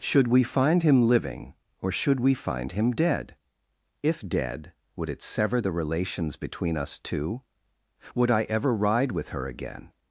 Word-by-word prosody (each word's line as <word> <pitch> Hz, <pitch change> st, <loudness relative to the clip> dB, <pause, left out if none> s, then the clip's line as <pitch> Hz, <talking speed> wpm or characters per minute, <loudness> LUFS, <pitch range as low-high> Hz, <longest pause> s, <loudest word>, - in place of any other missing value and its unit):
Should 135 Hz, -4 st, +4 dB
we 125 Hz, +2 st, +7 dB
find 140 Hz, +7 st, +3 dB
him 135 Hz, -7 st, +6 dB
living, 120 Hz, 0 st, 0 dB, 0.3 s
or 95 Hz, -, -2 dB
should 135 Hz, +7 st, +1 dB
we 135 Hz, +2 st, +4 dB
find 65 Hz, -, -5 dB
him 110 Hz, +5 st, +1 dB
dead? 160 Hz, +5 st, 0 dB, 0.7 s
If -, -, -1 dB
dead, 65 Hz, +4 st, -3 dB, 0.2 s
would -, -, -5 dB
it -, -, -6 dB
sever 110 Hz, +3 st, 0 dB
the 100 Hz, -6 st, -1 dB
relations 80 Hz, -1 st, -2 dB
between 85 Hz, -2 st, -4 dB
us 70 Hz, -2 st, -5 dB
two? 85 Hz, -, -4 dB, 0.7 s
Would 125 Hz, 0 st, +2 dB
I 110 Hz, -2 st, +4 dB
ever 110 Hz, +4 st, 0 dB
ride 110 Hz, +5 st, +2 dB
with -, -, -4 dB
her 65 Hz, -1 st, -5 dB
again?" 65 Hz, -, -10 dB
110 Hz, 165 wpm, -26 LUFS, 80-130 Hz, 0.7 s, we